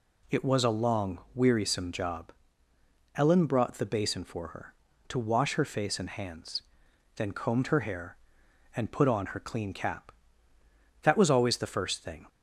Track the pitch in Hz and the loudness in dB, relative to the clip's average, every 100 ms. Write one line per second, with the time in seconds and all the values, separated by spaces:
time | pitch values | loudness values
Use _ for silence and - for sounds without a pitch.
0 | _ _ - 135 139 131 120 110 120 113 | _ _ -4 -2 2 2 2 2 2 2
1 | 98 92 - 123 127 117 98 - 90 82 | 0 -6 -10 2 4 4 0 -4 -4 -4
2 | 90 82 85 _ _ _ _ _ _ _ | -4 -6 -12 _ _ _ _ _ _ _
3 | _ - 147 180 151 135 - - 107 110 | _ 0 4 4 4 2 2 -2 -2 0
4 | 104 95 87 90 82 - - _ _ _ | -2 -4 -8 -10 -10 -14 -18 _ _ _
5 | _ 131 110 117 143 - 143 - 104 - | _ -6 0 2 2 0 -2 -2 -4 -4
6 | 95 - 92 82 - - _ _ _ _ | -6 -8 -10 -12 -12 -12 _ _ _ _
7 | _ - 104 - - 117 127 156 107 90 | _ -6 -6 -2 0 0 2 0 0 -8
8 | 87 - _ _ _ _ _ - 107 - | -10 -16 _ _ _ _ _ -6 -6 2
9 | 139 107 95 - - 117 101 92 104 82 | 2 2 -2 -8 -8 -6 -6 -4 -4 -4
10 | - _ _ _ _ _ _ _ _ _ | -14 _ _ _ _ _ _ _ _ _
11 | 156 196 180 127 123 110 107 107 92 - | 2 4 6 6 4 0 -2 -4 -4 -6
12 | - 80 - _ | -10 -14 -18 _